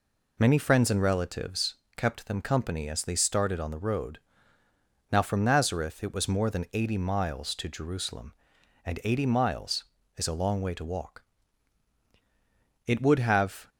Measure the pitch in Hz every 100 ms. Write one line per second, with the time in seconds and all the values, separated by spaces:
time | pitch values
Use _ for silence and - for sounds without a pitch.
0 | _ _ _ - 117 147 - 131 117 101
1 | 95 95 87 - 92 92 - - _ -
2 | 117 - - 101 - 135 - 80 73 78
3 | - 87 - 104 101 87 78 78 104 101
4 | 62 76 _ _ _ _ _ _ _ _
5 | _ 101 - 101 107 143 135 85 78 -
6 | 101 98 92 98 110 95 87 107 113 104
7 | 90 98 87 67 73 - 82 - 80 92
8 | - - 64 _ _ _ _ _ - 87
9 | 107 123 135 120 123 62 - - - _
10 | _ - 87 80 95 101 95 85 80 90
11 | - - _ _ _ _ _ _ _ _
12 | _ _ _ _ _ _ _ _ - 117
13 | 135 147 117 101 98 - -